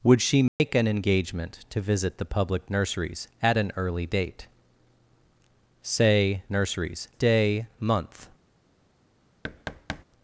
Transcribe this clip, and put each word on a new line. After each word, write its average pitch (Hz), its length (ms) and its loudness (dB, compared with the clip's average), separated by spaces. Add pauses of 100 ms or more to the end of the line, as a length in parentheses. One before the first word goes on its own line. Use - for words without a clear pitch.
Would 120 180 8
she 139 200 2
make - 320 0
an 117 140 2
engagement 95 720 -2 (100)
to - 100 -4
visit 95 380 -2
the - 80 -6
public 92 460 -4
nurseries 92 560 -4 (140)
at 117 160 2
an 101 200 -2
early 87 300 -4
date? 92 400 -4 (1400)
say 101 580 2 (100)
nurseries 92 600 -4
day 110 560 2 (140)
month. 107 480 -4 (1900)